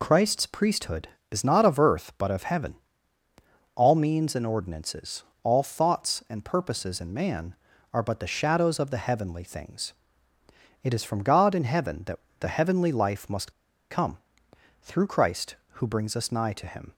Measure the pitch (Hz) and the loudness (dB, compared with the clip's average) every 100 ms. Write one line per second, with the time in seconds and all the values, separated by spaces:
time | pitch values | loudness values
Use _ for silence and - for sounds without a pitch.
0 | - 160 208 - - - 214 202 - 80 | 4 4 4 -2 -6 0 0 0 -4 -8
1 | - _ _ - 127 175 220 139 151 85 | -8 _ _ -2 2 6 6 6 4 4
2 | - - 196 98 - 175 - - _ _ | -4 -4 -2 -2 -2 -4 -4 -10 _ _
3 | _ _ _ _ _ _ _ - 123 160 | _ _ _ _ _ _ _ 4 6 6
4 | 151 156 156 131 113 110 95 78 - - | 4 2 0 -2 0 -2 -4 -8 -8 -10
5 | - - _ _ 113 123 139 - 165 170 | -12 -14 _ _ 2 2 2 0 0 0
6 | - - _ 107 - 185 180 117 95 90 | -2 -6 _ -12 -2 -2 -2 -6 -6 -6
7 | 85 110 190 92 85 - _ _ _ 120 | -8 -4 -4 -4 -8 -14 _ _ _ -2
8 | 113 113 92 - 151 165 170 151 135 123 | -2 -4 -4 -2 2 2 2 0 -2 -2
9 | - 120 95 85 90 82 71 - - _ | -2 -2 -2 -8 -10 -12 -12 -12 -12 _
10 | _ _ _ _ _ _ _ _ 135 117 | _ _ _ _ _ _ _ _ -2 -2
11 | - 104 98 156 202 185 123 165 123 76 | -2 -2 4 6 6 2 0 0 -2 -6
12 | 92 85 _ _ 143 - 165 185 175 127 | -8 -10 _ _ -4 0 2 2 2 2
13 | 101 101 - 101 - _ _ _ _ - | 0 0 -6 -8 -8 _ _ _ _ -2
14 | 156 - _ _ _ - _ _ - 165 | -2 -4 _ _ _ -20 _ _ -6 -2
15 | 196 - 95 90 - - _ - 120 110 | 0 4 2 2 -10 -12 _ -6 -2 0
16 | 107 120 - 117 113 101 90 - - | -2 -4 -2 -2 -2 -4 -10 -12 -14